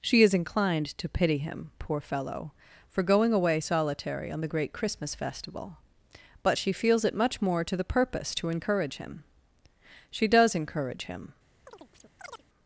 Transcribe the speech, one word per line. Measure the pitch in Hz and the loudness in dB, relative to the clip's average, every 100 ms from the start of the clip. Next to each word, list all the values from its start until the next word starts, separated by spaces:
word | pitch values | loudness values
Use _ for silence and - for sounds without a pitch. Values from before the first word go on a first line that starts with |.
She | - 233 | 4 6
is | 214 | 8
inclined | 185 165 - 196 160 151 - | 6 0 0 0 0 -2 -6
to | 160 | -6
pity | - 170 147 | 0 2 2
him, | 147 - 160 _ | -2 -8 -12 _
poor | - 147 | -6 -6
fellow, | - 139 135 - 156 _ - - - | -4 -6 -6 -8 -10 _ -20 -20 -8
for | - | -4
going | 180 202 233 | 4 4 6
away | 214 175 160 | 4 2 0
solitary | - 165 151 143 147 139 165 | 0 0 0 -2 -6 -6 -6
on | 156 | -6
the | 160 | -4
great | 156 151 | -2 -4
Christmas | - 180 - - | -4 -6 -4 -10
festival; | - 131 - - - 190 160 _ _ _ - - - | -6 -8 -8 -12 -12 -12 -14 _ _ _ -20 -20 -2
but | 190 135 | 0 2
she | - | -2
feels | 185 226 226 | 0 2 4
it | 214 190 | 2 0
much | 247 - | -2 0
more | 190 170 | 0 0
to | 170 180 | -2 -4
the | |
purpose | 180 254 254 - - - | 0 0 0 -2 -6 -6
to | 165 | -4
encourage | 165 - 202 147 - | -4 0 0 -2 -6
him. | - 156 - _ _ _ _ _ - - _ | -12 -14 -18 _ _ _ _ _ -20 -20 _
she | - 220 | -2 6
does | 226 233 | 8 6
encourage | 175 156 160 131 117 - | 4 -4 -4 -4 -6 -10
him. | 90 - - _ _ 539 440 285 _ - _ 719 494 _ _ | -12 -14 -20 _ _ -20 -20 -20 _ -20 _ -18 -18 _ _